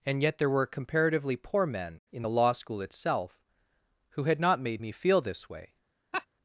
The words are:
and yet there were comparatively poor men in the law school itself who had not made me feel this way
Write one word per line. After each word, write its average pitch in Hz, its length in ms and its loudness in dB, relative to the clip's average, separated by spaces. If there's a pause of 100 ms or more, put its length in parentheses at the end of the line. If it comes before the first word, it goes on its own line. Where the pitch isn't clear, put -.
and 139 180 -2
yet 151 140 0
there 147 120 2
were 135 160 2
comparatively 147 680 0
poor 196 300 0
men 90 360 -6 (100)
in 120 120 -8
the 110 80 -2
law 120 240 4
school 110 280 -6
itself 98 580 -4 (720)
who 143 140 -6
had 156 160 2
not 170 200 2
made 113 220 -4
me 113 120 -8
feel 185 300 2
this 104 280 -8
way 82 260 -14 (680)